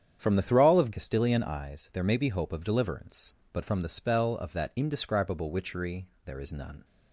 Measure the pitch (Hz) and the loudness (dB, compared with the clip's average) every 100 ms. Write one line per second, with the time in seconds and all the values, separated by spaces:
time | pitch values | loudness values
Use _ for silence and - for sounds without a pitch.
0 | _ _ 110 98 - 123 151 180 123 - | _ _ 2 2 4 6 8 6 4 -2
1 | - 113 120 120 - 73 71 71 - 95 | 0 2 4 2 0 -6 -8 -12 -8 -2
2 | 92 120 139 95 78 80 85 113 104 - | 0 2 0 -2 -4 -4 0 0 0 -4
3 | - - - _ _ 87 - 98 85 - | -8 -10 -10 _ _ -8 -2 -2 0 -2
4 | - 117 117 120 85 87 76 - 151 147 | 0 2 0 -2 -6 -4 -4 -2 -2 -2
5 | - 104 92 82 78 90 - 92 87 90 | 0 0 0 -2 -2 -4 -4 -6 -4 -6
6 | 92 _ - 67 69 73 - 73 - _ | -10 _ -12 -10 -8 -8 -10 -14 -20 _
7 | _ | _